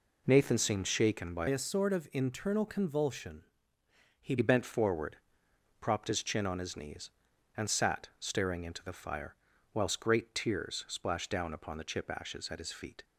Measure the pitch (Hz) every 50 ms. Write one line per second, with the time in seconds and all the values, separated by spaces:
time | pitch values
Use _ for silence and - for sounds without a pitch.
0 | _ _ _ _ _ - 127 139 139 - 123 110 - - 107 95 92 - - -
1 | 117 110 104 - 95 85 87 85 82 - 139 131 - - - 196 196 202 196 180
2 | 147 - - 139 135 131 127 - - 196 202 214 214 208 - 202 196 160 135 147
3 | 151 139 123 - - 90 78 78 - _ _ _ _ _ _ _ _ _ _ _
4 | _ _ _ _ _ - 135 120 113 - 127 123 120 - - 127 110 101 90 78
5 | 76 - - - _ _ _ _ _ _ _ _ _ _ _ _ - 120 110 104
6 | - - 110 - - - - 113 101 95 90 90 92 90 - - 73 76 - -
7 | - - _ _ _ _ _ _ _ _ _ - 110 104 - - 117 98 80 -
8 | - - _ _ - - - 107 98 92 90 87 85 85 82 - - 92 87 -
9 | - 80 78 73 71 - - _ _ _ _ _ _ _ _ 110 101 92 - -
10 | - 113 113 117 - _ _ - - 120 104 82 - - - - - - - -
11 | - 98 90 92 - - 104 90 87 82 78 78 - - 78 78 80 - - -
12 | - - 78 - - - - 82 - - 90 82 80 - - - - 69 - -
13 | - _ _